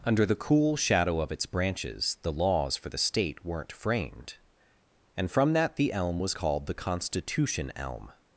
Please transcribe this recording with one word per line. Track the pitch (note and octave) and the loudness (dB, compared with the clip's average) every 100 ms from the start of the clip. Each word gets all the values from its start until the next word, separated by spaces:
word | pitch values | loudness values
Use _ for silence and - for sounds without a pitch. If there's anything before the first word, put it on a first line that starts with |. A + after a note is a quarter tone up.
Under | - A2 | 4 4
the | G2+ | 4
cool | G#2+ - D3+ D3+ | 2 4 6 6
shadow | D3+ - F#2+ F2 E2 | 2 4 4 4 2
of | D2+ | -2
its | D#2 | -4
branches | - F2+ F#2+ F#2 C2 G#1 - - | -2 0 0 -2 -6 -4 -6 -2
the | E2+ | -4
laws | D2 F#2 F2 C#2 | 0 2 2 0
for | - D2 | -4 -6
the | - | -2
state | - - F2 C#2 | 0 0 -2 -4
weren't | F2 E2 - | -6 -6 -8
framed, | - G#2+ A#2 C#2+ - - - _ _ _ _ _ _ _ | -6 -2 -2 -4 -10 -16 -18 _ _ _ _ _ _ _
and | - F2+ | -4 0
from | - C#3+ | 2 4
that | D#3+ E3 | 4 0
the | - C#3+ | 0 0
elm | G2 F2+ F2 | 0 -2 0
was | F#2+ | -2
called | - D#2 D2 D2 | -2 0 -2 -4
the | - | -6
Constitution | - F2 - F#2 - - C#3+ - C2+ - | -4 -4 -2 -4 -2 -2 0 -2 -6 -6
Elm. | C2+ A#1 G#1+ - _ | -8 -8 -12 -20 _